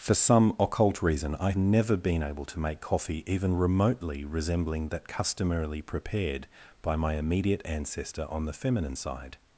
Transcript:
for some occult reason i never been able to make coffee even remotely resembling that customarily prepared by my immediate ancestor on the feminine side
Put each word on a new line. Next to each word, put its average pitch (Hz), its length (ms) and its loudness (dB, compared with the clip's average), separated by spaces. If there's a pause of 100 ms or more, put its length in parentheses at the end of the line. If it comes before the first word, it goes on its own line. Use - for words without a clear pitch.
for - 140 2
some 113 440 6
occult 101 440 2
reason 76 320 2
i 95 200 0
never 107 400 4
been 87 280 0
able 71 220 -6
to - 140 -10
make 78 200 -2
coffee 80 520 -4
even 92 240 0
remotely 90 720 0
resembling 80 640 -2
that 82 200 -8
customarily 80 760 -2
prepared 78 640 -4 (340)
by 80 140 0
my 78 220 0
immediate 92 480 0
ancestor 76 640 -6
on 78 180 -4
the 76 80 -6
feminine 90 440 -2
side 65 400 -10 (220)